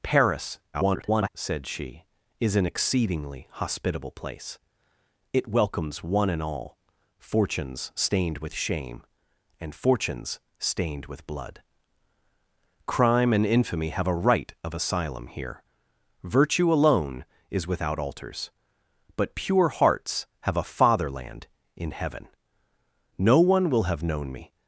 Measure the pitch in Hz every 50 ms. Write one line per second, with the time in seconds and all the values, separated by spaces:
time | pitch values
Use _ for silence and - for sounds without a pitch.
0 | - - - 143 127 107 78 73 - - - _ _ _ - 73 85 98 95 -
1 | - - 107 110 98 95 _ - - - 85 73 69 - - - 73 64 64 82
2 | _ _ _ _ _ _ _ _ 120 110 95 104 92 87 - - - - - 131
3 | 117 95 90 78 73 71 69 64 - _ - - 90 85 - - - 95 80 76
4 | 67 65 _ - - 71 58 - - - - _ _ _ _ _ _ _ _ _
5 | _ _ _ _ _ _ - 131 - - 104 117 107 101 - - 80 76 71 -
6 | - 82 92 104 104 101 87 80 80 78 76 65 57 57 _ _ _ _ _ _
7 | _ _ _ _ - - - 110 104 - - - 76 67 65 - - - _ -
8 | - - 104 95 90 82 78 67 73 76 - - - - 92 78 67 60 60 58
9 | - _ _ _ _ _ _ _ _ _ _ _ 85 78 73 - - 127 127 -
10 | - - 73 58 53 - - - _ _ _ _ - - - - 90 80 73 71
11 | 69 - 71 - - - 76 69 64 - - - _ _ _ _ _ _ _ _
12 | _ _ _ _ _ _ _ _ _ _ _ _ _ _ _ _ _ - - -
13 | 123 117 120 123 123 123 113 104 107 101 113 123 120 - 87 80 80 78 - 90
14 | 85 90 87 85 90 120 120 82 - - - _ - 82 78 78 - - 98 90
15 | 82 76 65 58 60 - - 76 65 62 55 - _ _ _ _ _ _ _ _
16 | _ _ _ _ - 90 90 127 147 147 - - 180 170 165 147 147 156 135 92
17 | 76 69 64 64 - _ _ _ _ _ - 95 80 85 92 80 82 76 76 73
18 | 73 69 65 - - 55 - - - - _ _ _ _ _ _ _ _ _ _
19 | _ _ _ - 101 - _ - - - 190 190 180 151 - - 147 107 65 -
20 | _ - - - - _ _ _ - 101 85 82 80 - - - 131 120 117 95
21 | 82 71 67 65 62 57 55 57 - _ _ _ _ _ _ - 85 78 - -
22 | 82 78 78 - - - _ _ _ _ _ _ _ _ _ _ _ _ _ _
23 | _ _ _ - 95 107 123 160 175 180 190 190 185 165 131 117 95 85 87 76
24 | 85 82 78 73 73 67 65 58 - - _ _ _